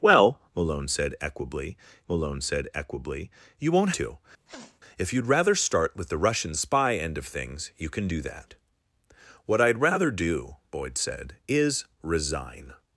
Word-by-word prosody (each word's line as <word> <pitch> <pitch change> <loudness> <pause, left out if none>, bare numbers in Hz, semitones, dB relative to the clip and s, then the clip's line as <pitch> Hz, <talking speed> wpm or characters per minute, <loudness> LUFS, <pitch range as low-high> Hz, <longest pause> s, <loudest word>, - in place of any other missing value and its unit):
"Well," - - +8
Malone 80 -5 -2
said 70 0 0
equably - - -7 0.3
Malone 75 -5 -2
said 70 0 -1
equably, - - -7 0.3
"you 155 - +1
won't 190 +2 +4
to. - - -4 0.8
If 90 - -2
you'd 125 -1 0
rather 170 +10 +5
start 80 - +2
with - - -8
the - - -2
Russian 80 - +2
spy 130 - +3
end 80 -1 -4
of 65 -4 -7
things, 70 +5 -7
you 80 - -6
can 100 +4 -4
do 85 -4 -2
that." - - -11 0.9
"What 110 - +3
I'd 120 0 +5
rather 175 +1 +4
do," 85 - -3
Boyd 65 -1 -5
said, - - -4
"is 145 0 +2 0.2
resign." 75 -6 -3
85 Hz, 155 wpm, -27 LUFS, -, 0.9 s, Well